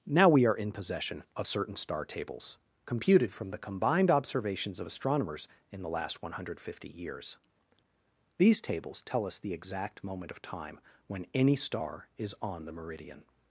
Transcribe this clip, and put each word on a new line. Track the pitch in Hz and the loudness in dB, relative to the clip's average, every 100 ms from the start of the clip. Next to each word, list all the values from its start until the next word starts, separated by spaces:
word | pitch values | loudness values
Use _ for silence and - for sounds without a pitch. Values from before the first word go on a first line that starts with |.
Now | - 151 190 | 2 8 8
we | 147 120 | 10 6
are | 104 | 4
in | 107 | -4
possession | 101 92 85 - 82 - | -6 -6 -4 -4 -8 -10
of | - | -6
certain | - 104 101 | -2 -2 -2
star | 101 - 78 | -4 -4 -4
tables, | 73 - - 64 - - _ _ | -4 -8 -8 -10 -12 -16 _ _
computed | - 120 - 190 117 | -4 0 8 8 6
from | - 95 | -2 -8
the | - | -6
combined | - 95 110 165 185 | -6 0 2 4 6
observations | 143 143 135 104 95 104 90 | 4 2 -2 -2 -4 -6 -6
of | |
astronomers | 87 - 135 147 92 76 - _ _ | -6 -2 0 0 -2 -6 -12 _ _
in | 98 | -10
the | 85 | -4
last | 85 78 - | -4 -4 -6
one | 85 | -8
hundred | 85 90 85 | -8 -10 -8
fifty | - - - | -10 -12 -14
years. | 85 85 67 - - _ _ _ _ _ _ _ _ _ - | -10 -10 -8 -12 -14 _ _ _ _ _ _ _ _ _ 6
These | 202 214 | 6 6
tables | - 85 71 - - | 0 -6 -6 -12 -4
tell | 123 | -2
us | 98 - | -2 -4
the | 101 | -6
exact | 82 92 98 101 - | -8 -6 -6 -6 -8
moment | 98 92 87 | -10 -8 -10
of | - | -12
time | - 90 76 73 _ _ _ | -12 -10 -10 -14 _ _ _
when | 98 87 | -10 -4
any | 131 135 139 | 2 4 4
star | - 110 76 76 - - | 0 -4 -4 -8 -16 -8
is | 104 - | -8 -6
on | 107 85 80 | -6 -6 -8
the | |
meridian. | 82 82 78 73 64 _ _ _ | -10 -10 -12 -14 -18 _ _ _